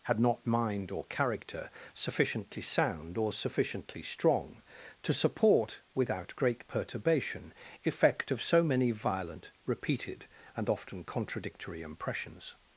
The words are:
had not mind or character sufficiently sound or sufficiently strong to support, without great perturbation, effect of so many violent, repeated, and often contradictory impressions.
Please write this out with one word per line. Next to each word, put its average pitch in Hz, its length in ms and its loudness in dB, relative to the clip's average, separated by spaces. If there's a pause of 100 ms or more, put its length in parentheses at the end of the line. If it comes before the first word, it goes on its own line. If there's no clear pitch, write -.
had 110 160 2
not 120 280 2
mind 107 460 0
or 87 140 -4
character - 640 -2 (240)
sufficiently - 680 -2
sound 90 560 -2
or 107 160 0
sufficiently - 720 -4
strong - 580 0 (420)
to 156 100 0
support, - 680 4 (140)
without 113 420 0
great 123 320 0
perturbation, 104 880 -2 (320)
effect - 440 4
of 120 120 0
so 170 200 6
many 127 300 4
violent, 95 600 -2 (140)
repeated, - 600 -2 (280)
and 110 120 0
often 95 360 -2
contradictory 90 800 -6
impressions. 82 760 -8 (180)